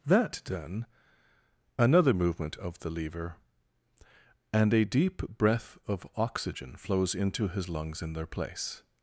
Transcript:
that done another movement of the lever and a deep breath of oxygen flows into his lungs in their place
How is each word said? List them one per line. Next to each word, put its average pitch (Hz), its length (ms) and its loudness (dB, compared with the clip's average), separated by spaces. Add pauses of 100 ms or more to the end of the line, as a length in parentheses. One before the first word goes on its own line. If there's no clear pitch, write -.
that 196 400 2
done 90 420 -6 (880)
another 139 360 6
movement 87 440 0
of 90 220 -8
the 82 100 -6
lever 82 460 -6 (1160)
and 107 220 4
a 110 100 6
deep 135 560 0
breath 107 400 2 (100)
of 98 280 -4
oxygen 85 640 -4
flows 95 360 0
into 98 360 0
his 90 200 -4
lungs 78 320 -6
in 80 120 -6
their 80 140 -6
place - 560 -8 (200)